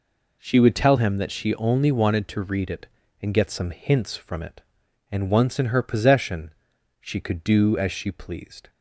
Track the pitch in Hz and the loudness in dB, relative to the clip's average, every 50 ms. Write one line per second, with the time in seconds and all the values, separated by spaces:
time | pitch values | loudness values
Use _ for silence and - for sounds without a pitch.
0 | _ _ _ _ _ _ _ _ _ - - 123 120 120 - - - 139 139 120 | _ _ _ _ _ _ _ _ _ 2 4 6 6 6 4 4 2 4 4 4
1 | 117 104 101 98 98 - - - - 107 107 - 110 113 123 131 143 147 139 117 | 2 0 0 -2 -4 -6 -8 -6 -4 -4 -4 -2 0 0 0 2 2 0 2 2
2 | 107 107 107 110 98 - - 107 98 98 98 98 95 90 85 - - _ _ _ | 2 2 2 0 -4 -4 -6 -8 -6 -4 -4 -4 -4 -6 -8 -12 -12 _ _ _
3 | _ _ _ _ - 104 98 107 98 - - - 95 87 - - - - 143 131 | _ _ _ _ -8 0 0 0 0 0 -4 -6 -6 -6 -6 -10 0 0 0 0
4 | 98 - - - _ _ 90 80 80 - _ - _ _ _ _ _ _ _ _ | 0 -4 -12 -16 _ _ -10 -8 -8 -12 _ -20 _ _ _ _ _ _ _ _
5 | _ _ 101 98 98 95 101 110 123 127 - - 131 117 120 127 117 - - 107 | _ _ -4 -4 -2 2 2 2 2 2 0 -4 -4 0 -2 -2 -2 -2 -4 2
6 | 107 131 139 127 - - 92 80 80 82 _ _ _ _ _ _ _ _ _ _ | 4 4 4 4 2 -6 -8 -10 -10 -14 _ _ _ _ _ _ _ _ _ _
7 | _ - - 98 - - 90 85 _ 107 107 104 104 107 110 80 95 92 - - | _ -8 -8 -8 -6 -6 -6 -4 _ 2 4 4 4 4 2 0 -2 -4 -4 -6
8 | - 101 - - - - 87 78 - _ - - - _ _ _ | -8 -8 -8 -8 -12 -10 -10 -12 -12 _ -20 -20 -20 _ _ _